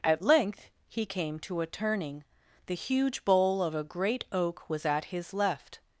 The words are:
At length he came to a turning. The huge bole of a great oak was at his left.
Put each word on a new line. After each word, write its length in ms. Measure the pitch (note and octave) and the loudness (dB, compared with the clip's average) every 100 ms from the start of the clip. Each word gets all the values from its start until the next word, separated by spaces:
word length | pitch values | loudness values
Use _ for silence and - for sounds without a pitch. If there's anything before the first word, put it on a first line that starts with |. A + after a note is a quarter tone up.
At 180 | D#3+ D#3+ | 2 2
length 480 | G3 D#4 G3+ - - _ _ | 4 4 4 -6 -20 _ _
he 180 | - | -4
came 320 | A3 F#3+ D#3 D#3 | -4 -4 -4 -6
to 220 | - E3+ | -6 -4
a 60 | E3 | -4
turning. 560 | - G#3+ G#3+ D3+ D3 - _ _ _ | -2 -2 0 -4 -8 -16 _ _ _
The 80 | - | -8
huge 520 | F3 - C4 C4+ - | -6 0 0 2 0
bole 360 | - F#3 F#3+ F#3+ | 4 6 6 2
of 140 | E3+ | 0
a 80 | D#3 | -2
great 420 | D3+ E3+ G3 B3 - | -6 -2 -2 -2 -4
oak 380 | F#3 F3 E3+ - | -2 -2 -4 -6
was 160 | D#3 | -2
at 200 | D#3 D3 | 0 0
his 280 | - F3+ E3+ | -2 -8 -6
left. 480 | G3 G3+ C#3+ - - _ _ | -2 -2 -2 -10 -20 _ _